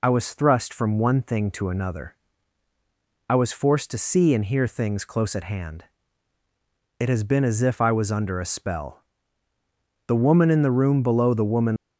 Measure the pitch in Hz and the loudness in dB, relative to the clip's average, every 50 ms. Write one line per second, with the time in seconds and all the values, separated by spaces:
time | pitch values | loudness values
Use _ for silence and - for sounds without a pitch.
0 | - 127 123 123 - - - - 147 151 131 117 - - - - 120 107 107 107 | 2 2 2 0 -2 -4 -6 0 4 4 4 4 0 -6 -6 -4 -2 -2 0 0
1 | 113 123 131 135 - - 120 107 104 101 - - 101 92 90 95 95 92 82 82 | 2 2 2 0 0 -2 -4 -2 -2 -4 -4 -4 -4 -4 -2 -4 -4 -6 -6 -8
2 | 67 - _ _ _ _ _ _ _ _ _ _ _ _ _ _ _ _ _ _ | -12 -14 _ _ _ _ _ _ _ _ _ _ _ _ _ _ _ _ _ _
3 | _ _ _ _ _ - 123 127 123 - - - - 143 147 143 - - - 117 | _ _ _ _ _ -2 0 0 0 0 -4 -2 0 0 0 0 -2 -8 -8 -6
4 | - - - 185 180 160 135 110 101 95 131 135 131 113 - - 117 104 104 98 | -6 0 2 2 4 4 4 2 0 -2 -2 -2 -2 -2 -2 -4 -4 -4 -4 -6
5 | - - - 117 110 104 - 98 85 92 104 95 87 80 78 82 - _ _ _ | -8 -6 -4 -2 -2 -2 -4 -6 -6 -6 -8 -8 -8 -10 -12 -14 -18 _ _ _
6 | _ _ _ _ _ _ _ _ _ _ _ _ _ _ _ _ _ _ _ _ | _ _ _ _ _ _ _ _ _ _ _ _ _ _ _ _ _ _ _ _
7 | 123 120 127 113 104 104 131 139 139 120 110 107 123 127 123 - 120 113 113 110 | -2 -2 0 -2 0 0 0 2 2 0 0 0 0 0 0 0 0 0 2 0
8 | 107 98 107 104 107 92 92 90 90 - - - _ 98 87 80 73 65 - _ | -2 -2 -2 -4 -4 -4 -4 -6 -6 -6 -8 -6 _ -6 -6 -6 -8 -10 -14 _
9 | _ _ _ _ _ _ _ _ _ _ _ _ _ _ _ _ _ _ _ _ | _ _ _ _ _ _ _ _ _ _ _ _ _ _ _ _ _ _ _ _
10 | _ - 117 117 120 139 160 175 165 165 160 156 147 135 123 127 135 139 143 139 | _ -2 0 2 4 4 6 6 6 4 4 4 2 2 2 2 2 2 2 2
11 | 123 123 113 117 120 123 120 110 107 104 113 117 117 113 110 - _ _ _ | 0 0 2 2 2 2 2 0 0 0 0 0 0 0 -2 -4 _ _ _